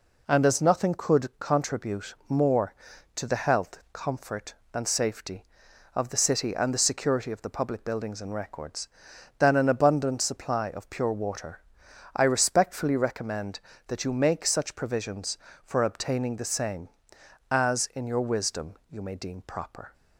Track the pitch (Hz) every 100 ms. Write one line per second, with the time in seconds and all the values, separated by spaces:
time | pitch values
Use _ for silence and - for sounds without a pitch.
0 | _ _ - 143 139 135 147 143 185 175
1 | - 151 127 _ - 147 - 127 110 101
2 | - - _ 139 143 123 98 _ - -
3 | _ - 120 123 - 120 90 - _ -
4 | - 131 - 104 - - _ 120 117 -
5 | 117 107 - 95 _ _ - - - -
6 | 123 - - 131 123 - 123 127 - 135
7 | 147 127 120 110 104 - 123 113 - 113
8 | 110 101 98 104 95 - 76 - - _
9 | - - - _ 143 139 135 127 147 147
10 | 135 131 - 135 - 117 107 - - -
11 | 120 107 104 98 85 - _ _ - -
12 | - - 135 127 - 175 185 - 147 135
13 | 123 - 113 107 101 - - - - 120
14 | 131 127 143 165 - - - - 120 117
15 | 107 98 101 - - - _ 131 113 -
16 | - 127 123 113 117 - 113 92 90 _
17 | _ - - - _ 131 123 123 - 135
18 | 120 120 120 110 95 90 80 - _ 110
19 | 98 95 92 92 - - - - - _
20 | _